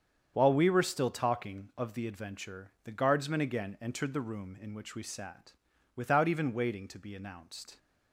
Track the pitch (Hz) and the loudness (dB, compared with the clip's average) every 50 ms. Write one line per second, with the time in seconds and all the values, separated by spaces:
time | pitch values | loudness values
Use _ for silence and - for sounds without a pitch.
0 | _ _ _ _ _ _ _ 120 127 139 135 139 165 185 185 185 175 - - - | _ _ _ _ _ _ _ 6 8 8 8 8 6 6 6 4 2 2 0 0
1 | 135 120 - - - 120 120 120 - 104 95 98 98 101 _ - 123 113 107 120 | 0 0 2 2 2 2 2 0 -4 -10 -10 -10 -12 -14 _ -6 -6 -6 -4 -6
2 | 113 113 101 95 107 101 98 - - 107 95 92 95 - _ _ _ 120 107 - | -6 -6 -6 -8 -10 -10 -8 -10 -12 -12 -12 -12 -14 -16 _ _ _ -14 -2 2
3 | 131 135 143 147 135 143 160 156 147 127 123 113 101 98 98 - 113 117 123 - | 4 4 4 4 2 -2 0 0 0 0 0 -2 -2 -4 -6 -6 -6 -6 -4 -2
4 | 151 139 135 151 123 110 113 104 98 92 95 117 113 107 104 107 101 - - 113 | -4 -2 -2 -4 -4 -4 -6 -6 -8 -10 -10 -10 -10 -10 -10 -10 -10 -10 -10 -10
5 | 104 - - - 101 90 85 - _ - _ _ _ _ _ _ _ _ _ - | -10 -8 -10 -10 -10 -10 -12 -16 _ -20 _ _ _ _ _ _ _ _ _ -10
6 | 120 - 143 147 156 170 170 156 156 131 107 120 120 120 107 95 95 98 - 101 | 2 4 4 6 6 4 2 0 0 0 0 0 0 0 0 -4 -8 -12 -14 -14
7 | 87 101 101 95 98 101 90 87 80 82 - - - - - _ _ _ _ _ | -12 -12 -10 -10 -10 -12 -12 -14 -16 -16 -14 -14 -14 -16 -20 _ _ _ _ _
8 | _ _ | _ _